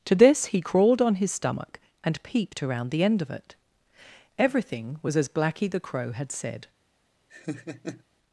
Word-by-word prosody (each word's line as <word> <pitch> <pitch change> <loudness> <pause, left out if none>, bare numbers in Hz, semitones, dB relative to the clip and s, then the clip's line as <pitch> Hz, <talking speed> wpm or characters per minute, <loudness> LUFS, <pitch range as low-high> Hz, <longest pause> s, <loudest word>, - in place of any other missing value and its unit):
To 195 - +3
this 255 +6 +8
he 195 -4 -1
crawled 210 +10 +4
on 230 -4 +4
his 195 -1 -1
stomach - - -5 0.2
and 160 -3 -3
peeped 215 - -4
around 125 -2 -4
the 160 +3 +1
end 210 0 +3
of 150 -3 -6
it. - - -13 0.8
Everything 180 - -1
was 155 0 -2
as 150 -4 +2
Blacky 160 - -1
the 190 0 -4
Crow 125 -6 -7
had 140 +2 -8
said. - - -8
170 Hz, 160 wpm, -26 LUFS, 145-215 Hz, 0.8 s, this